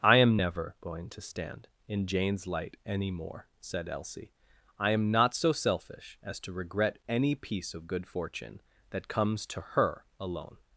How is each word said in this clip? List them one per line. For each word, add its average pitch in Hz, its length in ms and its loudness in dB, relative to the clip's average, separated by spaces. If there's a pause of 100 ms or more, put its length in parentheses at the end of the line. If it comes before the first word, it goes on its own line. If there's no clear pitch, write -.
"I 110 140 8
am 120 200 8
never 85 440 0
going 82 300 -8
to - 120 -14
stand - 460 -10 (220)
in 101 180 0
Jane's 95 400 0
light 85 300 -4 (100)
any 98 240 -2
more," 82 380 -8 (120)
said 85 280 -6
Elsie. 76 420 -10 (480)
"I 104 140 2
am 107 180 4
not 113 240 4
so 165 180 4
selfish - 720 -2
as - 200 -10
to 95 100 -10
regret 92 560 0
any 131 260 2
piece - 400 -6
of 85 140 -12
good 90 180 -4
fortune 85 540 -8 (320)
that 95 160 -6
comes 107 400 0
to - 140 -8
her - 420 0 (160)
alone." 90 380 -6 (180)